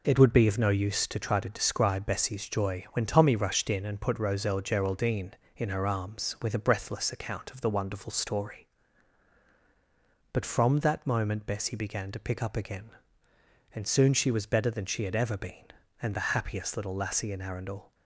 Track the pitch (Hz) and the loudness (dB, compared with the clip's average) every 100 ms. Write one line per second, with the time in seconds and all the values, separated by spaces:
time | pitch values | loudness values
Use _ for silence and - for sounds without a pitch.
0 | - 127 127 123 110 101 107 101 101 - | 2 8 8 10 6 4 2 2 0 -2
1 | - 104 - 101 101 - - - 107 95 | -4 -6 -2 -2 -2 -4 -4 2 2 2
2 | 104 95 - 104 - - 101 92 - - | -2 -2 -2 -6 -4 -2 0 -2 -6 -4
3 | 110 160 156 110 101 - - 98 104 104 | 4 6 6 4 2 -2 -2 -2 -4 -4
4 | - 110 104 98 104 98 98 104 95 95 | -2 0 -2 0 0 -2 0 0 0 0
5 | 117 107 92 - _ - 110 95 98 98 | -2 -2 -6 -14 _ -8 -4 -2 -2 -2
6 | 95 110 - - 113 107 117 110 - - | -6 -8 -8 -4 -2 0 2 0 -2 -6
7 | - - - 98 - 131 113 101 98 98 | -6 -6 -8 -8 -10 -4 -2 -2 -4 -8
8 | - - - 104 101 - _ _ _ _ | -6 -6 -4 -4 -4 -12 _ _ _ _
9 | _ _ _ _ _ _ _ _ _ _ | _ _ _ _ _ _ _ _ _ _
10 | _ _ _ - - - 120 147 151 160 | _ _ _ -4 -2 2 4 4 2 0
11 | - 117 107 107 104 101 - 104 107 104 | 0 0 0 -2 -4 -6 -6 -6 -6 -6
12 | 98 104 - 120 113 - 101 98 110 - | -8 -8 -4 -2 -2 -4 -6 -10 -12 -20
13 | _ _ _ _ _ _ _ 113 101 - | _ _ _ _ _ _ _ -8 0 6
14 | 135 135 135 113 104 110 117 110 98 - | 6 6 2 0 2 0 0 -4 -6 -4
15 | 98 107 113 104 90 - - - _ _ | -2 0 0 -4 -8 -12 -20 -20 _ _
16 | 117 101 - 113 - 98 - - 101 95 | -6 -2 -2 -2 -2 -6 -6 -6 -6 -4
17 | 98 - 110 95 95 92 95 98 - _ | -2 -4 -4 -6 -6 -8 -8 -10 -14 _